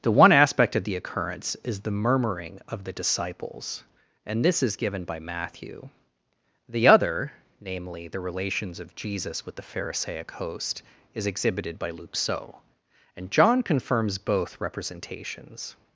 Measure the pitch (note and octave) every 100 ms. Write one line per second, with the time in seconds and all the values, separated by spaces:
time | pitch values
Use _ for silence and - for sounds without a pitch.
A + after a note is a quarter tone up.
0 | A#2+ A2 C#3 C#3+ C#3+ - A#2+ A2 G#2 F#2
1 | - - F2 F2+ - - B2+ G2 G#2+ G2+
2 | A2 C3 A#2 F2 E2 F#2+ - G2+ F#2+ F#2
3 | F2+ - F2+ - - - - - _ _
4 | _ _ - A2 D3 E3+ A#2+ - G#2+ G2
5 | E2+ E2 E2 F2 E2+ - - - C#3 _
6 | _ _ _ _ _ _ - A#2 A#2+ G3+
7 | F2+ E2 C#3 - _ _ G2 F#2 F2+ E2+
8 | E2+ G2 F2+ F2+ G2 - F#2+ F2 F2 -
9 | A2 G2+ E2+ - - - - G2 E2+ -
10 | - E2 E2 - F2 F2 - - - _
11 | _ A2+ G2+ G2 A#2 G2+ F2 E2 F2 E2
12 | E2+ - - E2+ G#1+ - _ _ _ _
13 | _ - F#2 - F#3+ B3+ - C#3 - A#2+
14 | G#2+ G2 - G2+ F2 - F#2 - - F2
15 | - F2 - - - - - - _